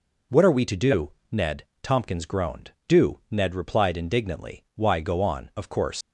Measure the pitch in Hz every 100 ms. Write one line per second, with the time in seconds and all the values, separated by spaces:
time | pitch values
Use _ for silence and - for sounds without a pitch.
0 | _ _ _ 131 190 127 120 95 127 101
1 | 73 _ _ 110 80 73 _ _ - 131
2 | - 87 82 98 85 85 - _ - 170
3 | 95 - _ 107 92 92 82 113 98 85
4 | 85 120 101 78 - - _ - 107 85
5 | 80 87 98 69 - - - - 76 -
6 | -